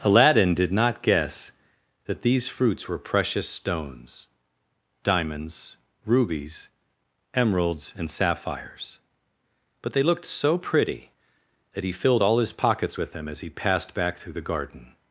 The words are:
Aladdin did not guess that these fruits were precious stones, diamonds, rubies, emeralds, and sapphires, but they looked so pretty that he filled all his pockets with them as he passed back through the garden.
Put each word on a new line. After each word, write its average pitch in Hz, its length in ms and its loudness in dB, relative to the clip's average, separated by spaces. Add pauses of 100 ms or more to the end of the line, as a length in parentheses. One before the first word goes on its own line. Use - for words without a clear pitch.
Aladdin 107 520 6
did 87 160 2
not 113 320 0
guess 85 480 0 (540)
that - 180 -6
these 123 240 2
fruits - 400 0
were 87 100 -4
precious - 500 -2
stones, 69 800 -6 (760)
diamonds, 78 720 -4 (280)
rubies, 85 640 0 (640)
emeralds, 90 600 0
and 82 140 -6
sapphires, - 880 -4 (840)
but 120 100 -6
they 139 80 2
looked 160 240 0
so 156 320 2
pretty 131 540 -2 (640)
that 92 100 -6
he 92 80 -2
filled 120 320 2
all 107 180 4
his 113 140 0
pockets - 460 0
with 85 160 -6
them 78 140 -10
as 76 140 -8
he 82 80 -8
passed 92 460 -2
back 87 240 -2
through 80 160 -14
the 82 80 -8
garden. 69 540 -8 (140)